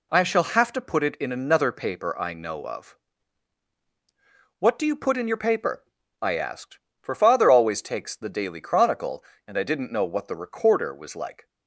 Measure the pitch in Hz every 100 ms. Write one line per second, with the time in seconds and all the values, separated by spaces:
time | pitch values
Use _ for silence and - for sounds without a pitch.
0 | _ 170 180 185 165 226 240 262 - 156
1 | 147 - 127 127 135 156 135 - 110 90
2 | 85 - 87 85 82 78 62 55 - _
3 | _ _ _ _ _ _ _ _ _ _
4 | _ _ _ _ _ _ 208 254 302 302
5 | 262 254 226 220 226 226 - - _ _
6 | _ _ 101 82 67 - - - _ _
7 | - 131 214 254 190 127 113 98 - 113
8 | - - 110 98 98 82 - 180 226 110
9 | 76 65 _ _ - 98 98 147 131 110
10 | 90 98 - 85 87 - 220 196 78 69
11 | 76 82 71 - _ _